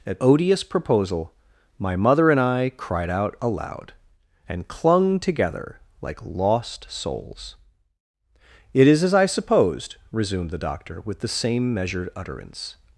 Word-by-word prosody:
At 95 +3 -7
odious 170 +9 +4
proposal 95 - -1 0.4
my 95 -1 -4
mother 135 - +5
and 145 -4 +5
I 125 +1 +1
cried 85 -5 -5
out 100 +3 -2
aloud, 115 -6 -6 0.5
and 90 0 -9
clung 185 +3 +3
together 185 -3 -3 0.2
like - - -10
lost 105 +6 -2
souls. - - -9 1.2
'It 135 +1 +8
is 150 +4 +6
as 185 +2 +2
I 195 -1 +7
supposed,' 220 +4 0 0.2
resumed 95 -6 -4
the - - -7
doctor, - - -9
with - - -9
the - - -5
same 120 0 -1
measured 90 -2 -4
utterance. - - -11
125 Hz, 135 wpm, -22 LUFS, -, 1.2 s, It